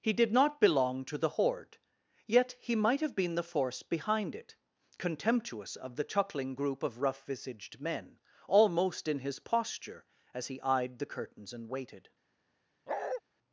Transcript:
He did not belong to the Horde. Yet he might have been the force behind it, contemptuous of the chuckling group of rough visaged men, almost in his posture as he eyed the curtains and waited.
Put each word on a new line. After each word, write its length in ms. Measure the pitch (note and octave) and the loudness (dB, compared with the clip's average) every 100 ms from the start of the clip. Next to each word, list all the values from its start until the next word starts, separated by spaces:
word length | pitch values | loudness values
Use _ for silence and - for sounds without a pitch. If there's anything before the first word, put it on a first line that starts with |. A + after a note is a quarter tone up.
He 120 | A3 | 0
did 180 | G3 A3+ | 2 4
not 280 | A#3 D4 D4 | 6 4 6
belong 460 | G3 D3 B2+ C3 | 6 6 2 0
to 120 | C3 D3 | -6 -2
the 120 | D#3 | 0
Horde. 480 | - F3 F#2+ E2 - _ _ _ _ | 2 2 0 -10 -20 _ _ _ _
Yet 300 | - A#3 B3 - | 2 4 4 -6
he 160 | - | -2
might 260 | A3+ G#3+ C#4 | 2 2 2
have 140 | D4+ | -2
been 200 | G#3 F3 | 0 0
the 80 | E3 | -2
force 400 | E3 D#3 C3 - | -2 -2 -2 -4
behind 500 | - D#3+ G#3+ G#3+ F#3+ | -4 -4 0 -2 -2
it, 220 | G#2 - - _ _ _ - | -8 -14 -20 _ _ _ -6
contemptuous 800 | F3 D3+ A3 A#3+ - A2 G2 | -4 -2 0 0 -2 -10 -10
of 200 | - B2+ | -10 -8
the 80 | B2 | -6
chuckling 520 | C#3+ G3+ G3 C#3+ C3 | -2 0 0 -4 -4
group 260 | C3 C#3+ C#3 | -2 -2 -2
of 200 | C#3+ A2+ | -4 0
rough 240 | C#3 C3 | -2 -2
visaged 540 | - C3 C3+ A2 - B2 | -8 -8 -8 -10 -14 -8
men, 400 | D3+ C#3+ F2+ - _ _ - | -6 -6 -8 -20 _ _ 4
almost 600 | G3+ G#3+ E3+ F#3 - D#3+ | 6 8 4 0 0 -2
in 120 | C#3+ | -2
his 200 | C3+ C3+ | -2 -8
posture 680 | - A#3 A3 - - F2 _ _ _ | 0 0 0 -10 -12 -16 _ _ _
as 140 | B2+ - | -10 -8
he 140 | B2+ | -6
eyed 360 | C3+ C3 B2+ B2 | 0 2 0 -4
the 80 | |
curtains 480 | C#3+ - A2 - G2+ | -6 -6 -8 -10 -12
and 160 | A#2+ A2+ | -12 -8
waited. 400 | C3 B2+ G2 - _ _ _ _ _ _ _ - - - B4+ _ _ _ | -8 -8 -16 -20 _ _ _ _ _ _ _ -8 -6 -4 -8 _ _ _